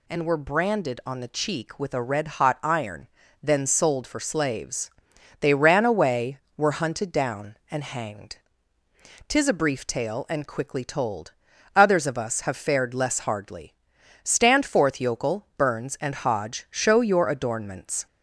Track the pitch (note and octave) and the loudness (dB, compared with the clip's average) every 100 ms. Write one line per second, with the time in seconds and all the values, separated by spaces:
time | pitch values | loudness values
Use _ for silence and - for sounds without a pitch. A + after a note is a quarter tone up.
0 | _ E3+ E3 D#3+ C#3 D3 F#3+ G#3+ D#3 B2 | _ -6 -2 -2 0 0 0 -2 -4 -8
1 | - B2+ B2 - - D#3 G#2 - C#3 B2+ | -8 -8 -8 -6 -4 -6 -8 -8 -6 -4
2 | A#2+ C#3+ D#3 - C3+ - D#3 E3 A2 D#2 | -2 -2 -4 2 2 2 0 0 -2 -10
3 | C#2 _ _ _ D3 C#3+ C3+ - E3 C3+ | -16 _ _ _ 0 0 2 2 2 0
4 | A#2+ A#2 - D#3+ C#3 G#2+ C2 - - _ | -6 -10 -6 -2 -2 -2 -8 -10 -10 _
5 | _ _ - _ D3 C#3+ D#3 F#3 A#3+ G#3+ | _ _ -20 _ 2 6 6 6 4 4
6 | C#3+ A#2+ A#2+ C#3 _ - D3+ C#3+ D#3+ D#3+ | 2 2 -4 -8 _ 0 0 0 -4 -4
7 | F#3+ D3+ C3 G#2 G2+ G#2 _ D#3 C#3 C3 | -4 -2 -2 -4 -12 -20 _ -8 -6 -10
8 | A2 G#2+ A2+ - _ _ _ _ _ _ | -10 -14 -18 -20 _ _ _ _ _ _
9 | - - - - - F3+ D#3 C3+ - C3+ | -20 -20 -2 2 2 2 0 -2 -6 -4
10 | A2 A2+ - D#3 C#3+ - C3+ C3+ B2 D#3 | -4 -6 -6 -8 -6 -8 -6 -8 -6 -4
11 | A#2+ F#2 - _ _ _ _ G3 G3+ F#3 | -4 -6 -14 _ _ _ _ 6 8 6
12 | C#3+ B2 A2 - - C3+ - C#3 B2+ B2+ | 2 -4 -4 -4 -4 -4 0 0 0 -2
13 | B2+ - - G#2+ G2 F#2 D2+ _ _ _ | -2 -2 -2 -4 -6 -16 -16 _ _ _
14 | _ _ - - A#3 C4+ C4+ G3 C#3 - | _ _ -2 4 6 4 4 2 2 2
15 | B2 A#2 C#3 G3+ _ - C3+ A2+ C3 - | -2 0 -2 -2 _ 0 0 0 -8 -6
16 | C#3+ C3+ C3+ G#2+ G#2+ - - - - A3 | -6 -2 0 0 -2 -12 -12 -2 4 4
17 | A#3 F3+ - C#3 B2+ A2+ G2+ F#2 - - | 4 2 2 -2 -4 -4 -8 -14 -10 -10
18 | - _ | -10 _